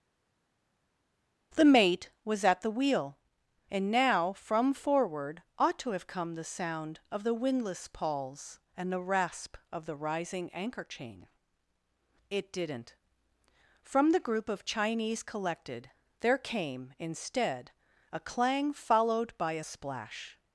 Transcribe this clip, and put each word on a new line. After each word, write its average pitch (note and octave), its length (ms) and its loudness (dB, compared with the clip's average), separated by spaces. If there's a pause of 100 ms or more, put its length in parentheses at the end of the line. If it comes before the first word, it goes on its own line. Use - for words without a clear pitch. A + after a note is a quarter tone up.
(1500)
The D#4 120 8
mate G#3 440 8 (140)
was G#3+ 200 -2
at F#3 180 6
the A3+ 80 0
wheel G#3+ 480 0 (500)
and G3 220 -2
now G#3+ 420 2
from B3 400 0
forward E3+ 720 0 (160)
ought E4 220 2
to B3+ 100 -4
have F3+ 160 -4
come E3+ 280 -6
the D#3+ 100 -8
sound D#3+ 540 -6 (120)
of G#3 140 -8
the A#3 100 0
windlass A#3 540 -2
pawls C#3+ 680 -6 (160)
and F#3 160 -4
the F#3 100 -2
rasp F#3 580 -2 (120)
of E3 140 -8
the D#3+ 100 -6
rising E3 580 -4
anchor F#3 320 -8
chain. G#2+ 440 -14 (1000)
It G3 220 -4
didn't. C#3+ 420 -6 (880)
From C#4+ 280 4
the E4+ 100 4
group A3 280 -2
of G3+ 160 -4
Chinese A3 580 -2
collected D#3+ 680 -6 (300)
there B3+ 160 4
came, C#3 640 -6
instead, D#3+ 720 -4 (400)
a G#3+ 80 -6
clang C4+ 540 0
followed A3+ 640 2
by D#3+ 160 -2
a D#3 120 -6
splash. - 760 -10 (160)